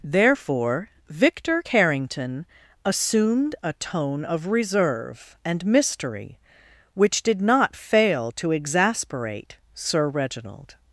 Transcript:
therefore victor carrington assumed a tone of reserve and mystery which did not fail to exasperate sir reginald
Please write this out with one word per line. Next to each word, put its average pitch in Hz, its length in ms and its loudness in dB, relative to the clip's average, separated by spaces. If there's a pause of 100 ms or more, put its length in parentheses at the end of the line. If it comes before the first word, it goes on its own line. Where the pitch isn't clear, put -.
therefore 151 840 0 (180)
victor 330 560 0
carrington 139 840 0 (380)
assumed 226 800 0
a 160 100 -4
tone 147 520 -4
of 165 260 -4
reserve 180 960 -2
and 170 200 -4
mystery 147 720 0 (560)
which 202 280 2
did 220 180 0
not 233 360 2
fail 165 560 2
to 165 200 -2
exasperate 147 1040 -2 (160)
sir 151 340 0
reginald 131 680 -6 (160)